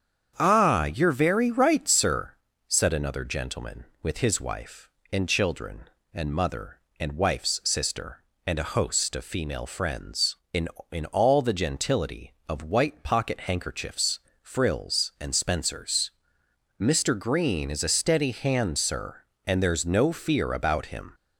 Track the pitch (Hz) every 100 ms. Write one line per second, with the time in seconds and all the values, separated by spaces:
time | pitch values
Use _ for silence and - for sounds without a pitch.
0 | _ _ _ - 170 220 190 101 76 92
1 | 175 127 156 208 240 233 277 320 - -
2 | 98 65 - _ _ _ _ - 90 78
3 | 71 65 64 76 64 - 60 55 - _
4 | 82 - 120 - 62 52 - - - _
5 | _ 98 90 - 95 78 53 50 - _
6 | _ - 76 76 87 60 50 - _ _
7 | 76 73 92 67 - - - - 69 -
8 | 82 - _ _ - 78 - 120 80 -
9 | - 69 - 90 76 65 58 - 87 60
10 | 50 50 - - _ 87 82 - - 82
11 | 76 95 120 143 120 92 82 69 - 131
12 | 73 60 - _ - 73 78 107 147 -
13 | - 113 - - - 90 - - - -
14 | - - _ _ - 131 123 65 50 -
15 | - _ 73 - - 87 - - - -
16 | - _ _ _ _ _ _ _ 107 165
17 | - 107 110 156 160 85 69 73 - -
18 | - 160 143 110 139 131 104 73 - 64
19 | 50 - _ _ - 95 92 80 85 95
20 | 151 165 - 139 67 64 78 76 - -
21 | - - _